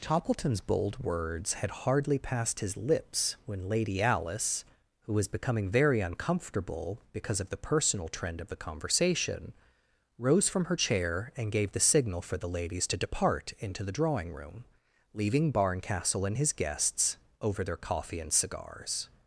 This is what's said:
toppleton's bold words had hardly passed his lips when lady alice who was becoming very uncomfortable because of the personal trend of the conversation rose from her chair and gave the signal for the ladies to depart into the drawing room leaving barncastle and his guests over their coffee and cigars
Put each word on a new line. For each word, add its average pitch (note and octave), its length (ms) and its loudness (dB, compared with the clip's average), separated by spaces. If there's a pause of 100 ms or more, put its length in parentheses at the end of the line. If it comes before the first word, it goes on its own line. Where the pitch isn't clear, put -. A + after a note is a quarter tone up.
toppleton's D#3 600 0
bold G2+ 420 0
words E2+ 500 -2
had - 320 -4
hardly C#3 320 4
passed A#2 420 -2
his G2 160 -2
lips - 600 0 (100)
when F#2+ 240 -4
lady G#2 320 2
alice G2 640 0 (360)
who - 120 -4
was G#2 140 4
becoming G#2+ 420 0
very B2 320 4
uncomfortable F2 1000 -2 (140)
because G#2 260 -2
of F#2+ 120 -4
the - 120 -8
personal A2+ 440 2
trend E2+ 340 -4
of E2 60 -10
the - 80 -8
conversation - 960 -2 (640)
rose D3 320 6
from F#3 160 0
her E3+ 120 0
chair F2+ 600 0
and A2 160 -2
gave G#2 220 0
the - 80 0
signal A2 400 4
for - 160 -4
the F2 120 -4
ladies F2 380 -2
to G#2 100 0
depart - 640 0
into G2+ 240 -6
the G2 80 -4
drawing B2 400 0
room D#2 320 -12 (500)
leaving G#2+ 380 2
barncastle F#2+ 720 0
and G#2 120 0
his D3 160 2
guests - 680 -2 (240)
over G2+ 220 -2
their E2+ 120 -4
coffee E2 440 -4
and D#2 120 -6
cigars - 760 -4 (160)